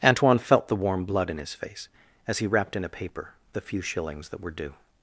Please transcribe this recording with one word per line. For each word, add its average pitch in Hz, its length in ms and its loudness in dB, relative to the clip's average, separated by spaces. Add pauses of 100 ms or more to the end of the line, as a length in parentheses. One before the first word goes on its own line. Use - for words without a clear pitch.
Antoine 127 360 6
felt - 280 4
the 110 80 0
warm 95 300 0
blood 92 240 0
in 80 80 -6
his 73 160 -10
face - 360 -12 (380)
as 113 120 -4
he 110 80 -2
wrapped 101 280 2
in 98 80 -2
a 85 60 -6
paper - 460 -10 (200)
the 104 80 -4
few 98 200 -4
shillings 78 480 -6
that 82 120 -12
were 87 100 -6
due. 76 220 -8 (300)